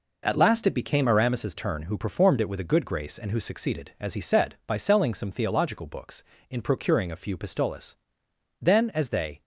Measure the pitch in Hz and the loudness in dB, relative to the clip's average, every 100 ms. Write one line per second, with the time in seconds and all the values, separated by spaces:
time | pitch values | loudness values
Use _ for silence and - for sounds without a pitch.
0 | _ _ 110 123 180 226 214 131 - 143 | _ _ -4 4 4 4 2 0 0 0
1 | 127 107 120 123 104 - 104 78 80 104 | 4 4 4 0 -2 -4 -4 -4 -4 -4
2 | 107 - 190 127 98 98 85 165 - 82 | -4 4 4 4 0 -2 0 0 0 -6
3 | 76 - 104 110 - - - 101 - _ | -4 -6 -4 -2 -2 -2 -4 -4 -10 _
4 | 104 104 - 220 - - - 104 - 208 | -6 -2 2 2 2 -6 -4 -2 2 2
5 | 143 107 98 - 107 113 170 - 78 69 | 2 -2 -6 -2 0 0 -2 -6 -10 -12
6 | - - _ _ _ 127 - 131 - 143 | -10 -12 _ _ _ -8 -2 0 2 2
7 | 90 82 - 87 - - 120 71 - - | 2 -4 -6 -4 -4 -2 -2 -2 -10 -10
8 | _ _ _ _ _ _ 123 214 233 151 | _ _ _ _ _ _ 2 2 2 -2
9 | 139 98 78 78 | -2 -2 -4 -8